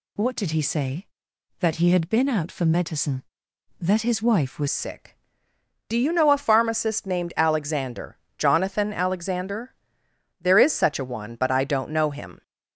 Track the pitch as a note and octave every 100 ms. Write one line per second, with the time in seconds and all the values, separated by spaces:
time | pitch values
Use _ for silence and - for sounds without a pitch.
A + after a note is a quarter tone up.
0 | _ - A3+ B3+ E3+ D#3 C#3+ D#3 C3+ C#3+
1 | - _ _ _ _ _ E3+ D#3+ F3 F3+
2 | E3 A3 C4+ A3+ E3 - E3 E3+ F3 D3+
3 | - C3 _ _ _ _ _ - E3+ G#3+
4 | A#3 A3+ A3+ G#3 C3+ - C#3+ - G#2+ -
5 | - _ _ _ _ _ _ _ _ A#3
6 | C4+ F4 D4+ C#4+ - A3 A3+ A3+ A3 A3
7 | F#3+ F3+ F3 - D#3+ D#3 D3 D3+ C3 A2
8 | C#2+ - _ _ D3 D#3+ F#3+ - G#3 F#3+
9 | F#3 F#3 E3+ F3+ F#3+ G3+ B3 _ _ _
10 | _ _ _ _ F3+ F#3+ D4 - E3 -
11 | B2+ A#2 G#2 A#2 B2+ C3 C#3 C#3 B2+ D#3
12 | D3+ C#3+ F#2 - _ _ _